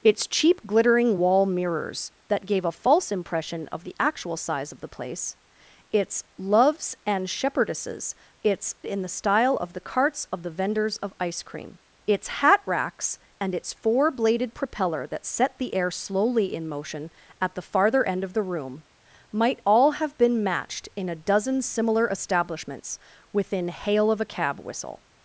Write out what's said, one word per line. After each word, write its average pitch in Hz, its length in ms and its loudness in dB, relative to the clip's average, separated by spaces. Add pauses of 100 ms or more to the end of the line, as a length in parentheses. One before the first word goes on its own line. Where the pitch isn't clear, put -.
Its 214 220 4
cheap - 400 2
glittering 226 540 4
wall 185 280 4
mirrors, 180 680 -2 (160)
that 202 180 -2
gave 190 180 0
a 165 80 0
false 311 380 2
impression 170 640 -4
of 170 120 -8
the 175 140 -12
actual 196 380 -2
size 143 340 -6
of 131 100 -16
the - 80 -10
place, - 460 -10 (560)
its - 320 0 (140)
Loves 220 580 2 (120)
and 190 200 -2
Shepherdesses - 880 -4 (280)
its - 320 0 (120)
in 196 160 -4
the 180 60 -6
style 233 480 2
of 175 160 -6
the 180 80 -8
carts - 500 -2
of 180 120 -6
the 170 80 -4
vendors 208 480 -2
of 196 200 -8
ice 175 240 -4
cream, - 360 -12 (280)
its 202 220 0
hat 339 360 4
racks 165 540 -4 (220)
and 185 140 -2
its - 180 -6
four 254 380 2
bladed 233 440 0
propeller 165 540 -2
that - 180 -8
set - 320 0
the - 160 -6
air 180 160 0
slowly 196 640 0
in 160 140 -6
motion 151 420 -8 (300)
at 185 160 -2
the 180 60 -8
farther 214 440 2
end 185 160 -2
of 185 100 -8
the 214 100 0
room, 156 420 -6 (480)
might 226 340 0
all 247 260 6
have 302 240 -4
been 240 260 4
matched - 520 -4
in 185 140 -4
a 170 60 -4
dozen 208 460 2
similar 226 480 0
establishments 175 880 -4 (360)
within 185 360 -2
hail 208 420 2
of 214 100 0
a 214 60 -2
cab 151 340 -4
whistle. - 420 -10 (220)